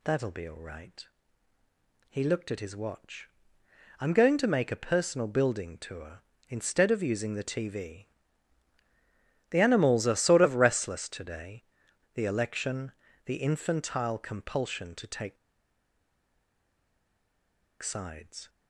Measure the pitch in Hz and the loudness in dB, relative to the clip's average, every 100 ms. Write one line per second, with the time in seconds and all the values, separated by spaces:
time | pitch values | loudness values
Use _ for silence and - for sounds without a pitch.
0 | - 156 117 87 82 80 80 78 90 - | 0 -2 -2 -8 -10 -10 -12 -14 -16 -20
1 | - _ _ _ _ _ _ _ _ _ | -20 _ _ _ _ _ _ _ _ _
2 | _ 135 139 175 - 113 101 101 107 - | _ -4 0 0 -2 -6 -6 -6 -8 -8
3 | - - - _ _ _ _ _ - - | -14 -18 -18 _ _ _ _ _ -20 -6
4 | 143 170 247 285 240 139 120 110 - 175 | 2 6 6 4 2 2 0 -6 0 0
5 | 170 131 110 113 135 104 85 80 - 90 | 0 -4 -2 2 2 0 -8 -12 -12 -12
6 | 76 - _ _ _ 120 - - 196 220 | -14 -18 _ _ _ -8 -2 2 2 2
7 | 160 107 107 104 - - 107 101 85 85 | 0 -2 -2 -4 -6 -6 -6 -8 -10 -14
8 | - _ _ _ _ _ _ _ _ _ | -20 _ _ _ _ _ _ _ _ _
9 | _ _ _ _ _ 170 226 240 143 120 | _ _ _ _ _ 4 6 6 6 6
10 | 117 107 - 170 175 127 123 - - 90 | 4 2 6 8 8 6 6 4 -6 -8
11 | - - 90 82 85 110 _ _ _ _ | -8 -10 -10 -10 -12 -16 _ _ _ _
12 | _ - 104 104 120 - 135 131 135 _ | _ -4 0 0 -2 -2 -4 -4 -8 _
13 | _ _ - 131 135 156 - 160 - 131 | _ _ -8 -2 0 0 0 -2 -2 -2
14 | 117 110 - 104 - 143 123 - 87 85 | -2 -4 -6 -10 -4 -4 -4 -6 -10 -14
15 | - - 101 _ _ _ _ _ _ _ | -14 -10 -10 _ _ _ _ _ _ _
16 | _ _ _ _ _ _ _ _ _ _ | _ _ _ _ _ _ _ _ _ _
17 | _ _ _ _ _ _ _ _ - 107 | _ _ _ _ _ _ _ _ -8 -6
18 | 90 78 80 - - _ | -8 -10 -16 -20 -20 _